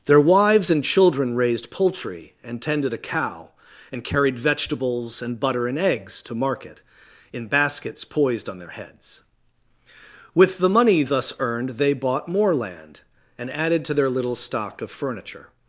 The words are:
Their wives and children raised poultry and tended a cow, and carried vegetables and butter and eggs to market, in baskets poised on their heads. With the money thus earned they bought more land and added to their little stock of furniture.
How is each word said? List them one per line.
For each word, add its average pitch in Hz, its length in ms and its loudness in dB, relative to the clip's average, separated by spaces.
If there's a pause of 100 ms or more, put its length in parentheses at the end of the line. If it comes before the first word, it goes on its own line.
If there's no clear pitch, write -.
Their 147 160 8
wives 190 500 4
and 151 120 2
children 139 520 2
raised 120 340 0
poultry 95 640 -4 (100)
and 117 180 -10
tended 147 320 -2
a 113 40 -8
cow, 110 520 -6 (420)
and 123 140 -12
carried 135 340 0
vegetables 123 840 -2
and 120 180 -6
butter 123 280 -2
and 127 100 -4
eggs 143 460 -2
to - 100 -8
market, 120 480 -4 (500)
in 120 140 -8
baskets 139 580 0
poised 127 460 0
on 95 80 -10
their 87 140 -16
heads. - 520 -14 (1120)
With 185 240 6
the 185 120 2
money 208 320 4
thus 131 360 0
earned 120 320 -2
they 143 220 0
bought 135 360 -2
more 190 260 2
land 87 480 -6 (360)
and 123 120 -8
added 160 340 0
to 151 100 -4
their 139 160 2
little 123 260 -2
stock 110 440 -4
of 107 100 -8
furniture. 107 600 -10 (180)